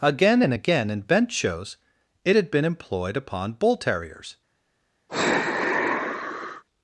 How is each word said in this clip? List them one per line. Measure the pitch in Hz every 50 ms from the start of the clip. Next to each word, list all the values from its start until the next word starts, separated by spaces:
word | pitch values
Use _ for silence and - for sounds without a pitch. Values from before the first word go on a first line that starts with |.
| -
Again | 147 143 127 180 208 233 247
and | 247 151
again | 123 113 - - 175 143 113 104
in | 107 104
bench | 101 - 165 208 240 240
shows, | - - - 101 85 82 98 - - _ _ _ _ _ _ _ _ _ _
it | 175 190
had | - 185 151
been | - 143 147
employed | 170 170 170 - - 101 92 90 92 104
upon | 139 - - 101 92 95 104 113
bull | _ 202 233 247
terriers. | 240 - 135 104 85 82 80 - - - - - _ _ _ _ _ _ _ _ _ _ _ _ _ _ _ - - - - - - - - - - - - - - - - - - - - - - 1047 1047 1047 - - - - - _ _ _ _